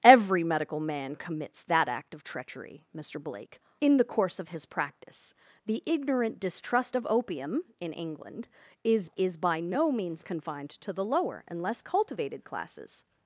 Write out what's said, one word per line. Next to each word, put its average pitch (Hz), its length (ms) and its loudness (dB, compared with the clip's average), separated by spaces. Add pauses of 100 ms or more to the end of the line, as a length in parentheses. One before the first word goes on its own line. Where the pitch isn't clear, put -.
"Every 196 400 10
medical 156 360 0
man 147 360 -4
commits 156 480 -8
that 165 240 4
act 123 280 -8
of 151 80 -20
treachery, - 680 -12
Mister 156 280 -10
Blake, 123 420 -10 (180)
in 285 180 6
the 247 120 4
course 190 300 0
of 165 80 -8
his - 180 -10
practice. - 680 -8 (320)
The 220 180 -2
ignorant 269 540 -2
distrust - 560 -2
of 247 120 -2
opium 202 580 -2 (140)
(in 170 140 -8
England) - 540 -10 (360)
is 220 320 2
is 185 220 -2
by 165 220 0
no 240 320 0
means 180 320 -4
confined 151 480 -8
to - 200 -12
the 190 140 -4
lower 220 420 -2
and 170 140 -8
less 202 220 -6
cultivated 175 600 -4
classes. - 640 -10 (200)